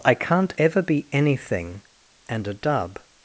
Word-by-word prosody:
I -, -, +7 dB
can't 185 Hz, +2 st, +1 dB
ever 160 Hz, +5 st, +4 dB
be 155 Hz, -4 st, -1 dB
anything 130 Hz, -11 st, -1 dB, 0.5 s
and 110 Hz, -3 st, -5 dB
a 100 Hz, -, -5 dB
dub! 105 Hz, -, -2 dB
145 Hz, 150 wpm, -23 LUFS, 100-160 Hz, 0.5 s, I